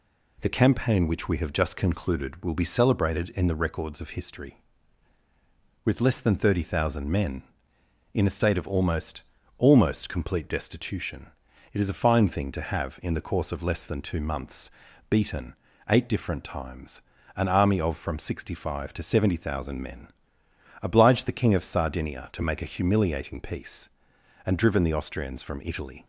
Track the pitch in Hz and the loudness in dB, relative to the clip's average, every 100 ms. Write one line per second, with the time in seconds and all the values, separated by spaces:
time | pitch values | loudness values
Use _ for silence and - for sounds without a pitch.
0 | _ _ _ - 95 - 127 127 - 104 | _ _ _ -6 -4 4 4 4 2 2
1 | 82 82 - 76 73 76 90 - 95 82 | 2 0 -2 -2 -2 0 0 0 0 0
2 | - 78 67 78 90 80 85 - 127 - | -2 -2 -4 -6 -4 -2 0 2 2 2
3 | 80 80 85 - 90 80 82 - 78 76 | 0 -2 -4 0 0 2 -2 -2 -8 -8
4 | 78 - - - 71 - _ _ _ _ | -10 -8 -8 -10 -14 -16 _ _ _ _
5 | _ _ _ _ _ _ _ _ - 101 | _ _ _ _ _ _ _ _ -2 2
6 | 123 - 117 95 104 90 80 85 78 73 | 2 2 2 2 2 2 0 -2 -2 -2
7 | 71 92 85 67 - _ _ _ _ _ | -2 0 0 -6 -12 _ _ _ _ _
8 | _ 117 98 - 110 90 - 95 90 82 | _ 0 0 2 2 2 0 0 2 0
9 | - - _ _ _ _ 127 143 80 - | -4 -10 _ _ _ _ 8 8 6 0
10 | - 90 80 90 73 76 - 80 - 95 | -4 -4 -2 -4 -2 -4 -4 -8 -8 -6
11 | - 67 71 _ _ _ _ 101 98 95 | -8 -12 -18 _ _ _ _ -2 -2 2
12 | 120 117 101 - 69 82 73 92 67 - | 4 6 4 2 -4 -6 -4 -4 -4 -6
13 | 90 80 - 95 80 76 85 85 - 73 | -4 -4 -2 -2 -2 -4 -2 -2 -4 -6
14 | - 85 76 73 65 - - - - - | -6 -4 -4 -4 -6 -4 -6 -6 -20 -20
15 | _ 107 104 73 64 - _ _ - 110 | _ 0 2 -4 -8 -16 _ _ 2 2
16 | 127 104 - 78 - 78 64 64 65 - | 2 -4 -2 -6 -6 -10 -12 -14 -12 -12
17 | _ _ - - 95 95 101 95 82 80 | _ _ -14 -4 2 4 4 4 0 -2
18 | - 80 - 101 - 82 82 71 69 - | -6 -4 -4 -6 -6 -8 -6 -6 -8 -4
19 | - 113 101 85 78 69 65 67 65 - | 2 4 4 0 -4 -6 -6 -8 -8 -12
20 | - _ _ _ _ _ _ - 90 110 | -20 _ _ _ _ _ _ -10 0 6
21 | 113 127 - - 120 95 - 90 80 82 | 8 6 -2 2 4 4 2 0 0 -2
22 | 78 67 67 - 80 78 80 - 90 107 | -4 -6 -10 -4 -2 -2 -6 -2 2 2
23 | 95 71 69 69 - 82 - - - _ | 2 -2 -6 -10 -8 -10 -6 -6 -8 _
24 | _ _ _ _ - 92 113 98 85 78 | _ _ _ _ -4 2 4 4 2 0
25 | - - 67 65 - 69 - 80 69 64 | -2 -6 -8 -10 -8 -8 -6 -8 -10 -14